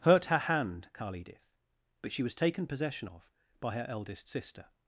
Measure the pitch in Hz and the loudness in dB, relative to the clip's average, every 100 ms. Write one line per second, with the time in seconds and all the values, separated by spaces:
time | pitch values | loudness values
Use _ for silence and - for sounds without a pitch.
0 | 165 180 - 147 - 160 110 87 - - | 8 8 6 2 4 2 2 -6 -12 -8
1 | 104 92 90 - _ _ _ _ _ _ | -6 -6 -10 -18 _ _ _ _ _ _
2 | - - 120 - 170 170 175 135 151 - | -6 -2 -2 2 0 0 -6 -2 -4 -4
3 | 101 87 _ _ _ _ 123 110 117 113 | -10 -12 _ _ _ _ -4 -4 -4 -6
4 | 101 98 - 127 - - - _ | -6 -10 -8 -8 -8 -14 -20 _